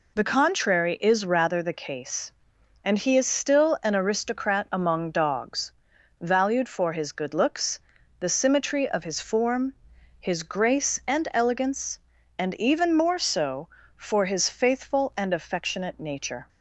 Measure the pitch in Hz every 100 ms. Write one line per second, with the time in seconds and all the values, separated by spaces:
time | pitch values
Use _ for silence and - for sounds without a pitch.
0 | _ - 202 247 311 381 - 175 170 -
1 | 208 226 185 175 165 175 170 165 - 131
2 | 127 - - _ _ _ _ _ 196 208
3 | 269 262 254 - - 285 311 311 220 202
4 | 190 208 - 226 214 196 214 185 175 165
5 | 165 165 151 131 117 - - _ _ _
6 | _ _ 170 185 196 240 247 - 170 160
7 | 147 - 151 156 277 - - - _ _
8 | _ _ 180 - 262 285 - 285 277 175
9 | 165 151 - 220 233 247 269 - - -
10 | - - - 165 165 190 226 277 - -
11 | - 294 320 233 240 247 262 269 - -
12 | _ _ _ - 185 - 233 311 349 311
13 | 330 359 - - 143 131 165 - - _
14 | - 208 190 190 - - 247 262 - 277
15 | 277 - 196 170 - 180 - 196 180 -
16 | 156 139 - 123 - _